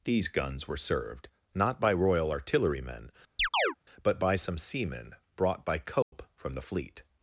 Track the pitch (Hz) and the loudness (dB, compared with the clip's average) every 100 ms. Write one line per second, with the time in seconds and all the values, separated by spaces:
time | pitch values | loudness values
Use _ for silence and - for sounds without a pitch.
0 | - 117 - - 67 67 - 73 - 71 | 2 0 2 -2 -4 -6 -6 -4 0 -2
1 | 55 57 - _ _ 92 107 135 113 92 | -2 -12 -18 _ _ 0 0 4 2 4
2 | 95 87 78 73 - 151 92 67 64 58 | 4 4 2 -2 0 2 2 0 -6 -12
3 | 57 - - - - 960 480 - _ - | -14 -20 -14 -6 -2 0 0 -2 _ -2
4 | 104 - 92 95 - 82 - 139 95 60 | 0 2 2 2 0 -2 -2 -2 -4 -6
5 | 58 - _ - 92 92 - 78 - - | -12 -20 _ 0 0 0 -2 -4 0 0
6 | - - - _ 69 65 - 92 62 - | 0 -6 -20 _ -10 -10 -4 -6 -6 -14
7 | - _ | -20 _